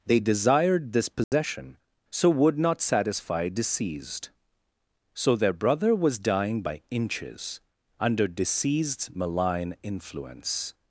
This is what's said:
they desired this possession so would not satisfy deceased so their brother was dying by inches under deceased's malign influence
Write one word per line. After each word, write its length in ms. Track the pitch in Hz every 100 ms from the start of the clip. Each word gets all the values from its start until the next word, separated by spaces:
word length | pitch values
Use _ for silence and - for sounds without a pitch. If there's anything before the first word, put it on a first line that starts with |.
they 140 | - 117
desired 720 | 107 104 107 143 180 180 135
this 160 | 117 -
possession 680 | - 117 147 151 - 65 - _ _ _
so 200 | - 180
would 280 | 147 151 151
not 240 | 165 165
satisfy 680 | - 113 101 98 - 85 87
deceased 800 | 98 113 - 98 73 - - - _ _ _ _ _ _ _ _
so 220 | - -
their 180 | 117 101
brother 400 | 87 104 151 214
was 240 | 220 165 113
dying 420 | 101 98 101 113
by 200 | 85 76 _
inches 720 | 120 113 - 64 55 - - _ _ _ _
under 280 | 117 110 101
deceased's 840 | 87 95 - 139 151 151 131 -
malign 600 | 90 90 87 92 87 87 85
influence 920 | 104 95 - 78 65 64 - - - _ _